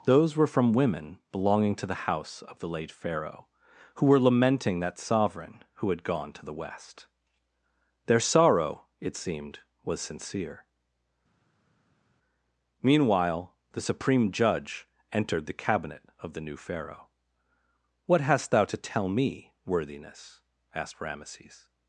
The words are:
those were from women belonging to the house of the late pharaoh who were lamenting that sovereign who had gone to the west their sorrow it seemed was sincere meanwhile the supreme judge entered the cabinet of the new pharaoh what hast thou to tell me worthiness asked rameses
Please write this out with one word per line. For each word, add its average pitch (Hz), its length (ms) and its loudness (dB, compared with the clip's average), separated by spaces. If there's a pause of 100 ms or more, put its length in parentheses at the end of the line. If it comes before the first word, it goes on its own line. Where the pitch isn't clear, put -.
those 147 300 6
were 156 120 4
from 123 260 4
women 90 460 0 (120)
belonging 101 440 2
to - 100 -6
the 92 200 -6
house 80 360 -4
of - 180 -20
the 87 100 -8
late 80 220 -6
pharaoh 78 560 -8 (480)
who - 120 0
were 139 120 8
lamenting 123 600 2
that 87 180 -4
sovereign 90 680 -2 (120)
who 101 160 -2
had 82 120 -4
gone 73 300 -4
to - 120 -18
the 78 80 -10
west - 520 -14 (1000)
their 117 120 4
sorrow 117 680 4 (140)
it - 160 -6
seemed 73 440 -10 (260)
was 85 160 -4
sincere 80 640 -10 (2250)
meanwhile 95 720 2 (180)
the 110 80 -6
supreme 120 500 0
judge 90 560 -2 (240)
entered 87 360 -2
the - 140 -12
cabinet 80 420 -2 (180)
of 82 120 -12
the 80 80 -10
new 76 160 -10
pharaoh - 520 -12 (1000)
what 175 140 4
hast 139 320 0
thou 107 140 6
to - 100 -6
tell 98 320 -4
me 117 440 -2 (120)
worthiness 76 760 -8 (300)
asked 78 280 -10
rameses - 680 -14 (180)